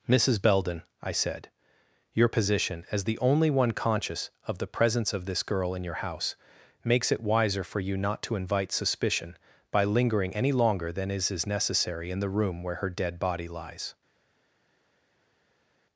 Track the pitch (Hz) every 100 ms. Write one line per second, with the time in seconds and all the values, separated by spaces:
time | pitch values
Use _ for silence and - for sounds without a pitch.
0 | - 123 - 110 110 98 90 85 - _
1 | 95 90 87 80 - _ _ _ _ _
2 | _ - 117 120 95 101 - 85 - 104
3 | 98 113 127 147 160 135 120 - 117 107
4 | - 87 - _ - 98 98 - 117 117
5 | 107 101 90 90 - 98 90 92 90 82
6 | 92 80 - - _ - - _ 117 123
7 | - - 104 110 110 98 92 104 95 95
8 | 101 107 - 104 92 101 98 - 98 -
9 | 113 - 85 - _ _ _ 104 101 110
10 | 123 107 92 101 131 131 117 98 85 85
11 | 95 98 92 90 98 101 - 95 92 82
12 | 87 92 98 101 104 87 90 87 95 90
13 | 87 87 92 87 85 82 82 82 - -
14 | _ _ _ _ _ _ _ _ _ _
15 | _ _ _ _ _ _ _ _ _